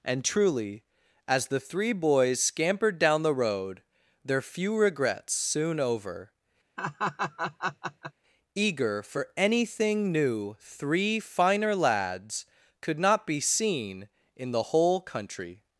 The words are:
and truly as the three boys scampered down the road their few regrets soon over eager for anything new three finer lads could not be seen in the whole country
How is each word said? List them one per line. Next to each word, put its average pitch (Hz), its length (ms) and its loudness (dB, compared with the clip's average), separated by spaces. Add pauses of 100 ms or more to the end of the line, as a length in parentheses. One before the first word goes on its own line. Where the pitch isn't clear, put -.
and 127 220 -2
truly 120 580 0 (440)
as 131 200 0
the 135 120 -2
three 214 340 -2
boys 135 480 4
scampered 196 580 0
down 156 240 4
the 156 120 4
road 98 480 -2 (400)
their 135 180 0
few 196 360 -4
regrets 143 560 0
soon 160 460 -2
over 101 520 -4 (2250)
eager 135 480 0
for - 340 -6
anything 214 760 0
new 113 480 0
three 190 580 -2
finer 202 560 0
lads 104 720 -2 (360)
could 156 180 -4
not 202 280 2
be 147 140 -2
seen 107 680 -2 (300)
in 127 160 -6
the 113 100 2
whole 170 400 2
country 98 640 -10 (160)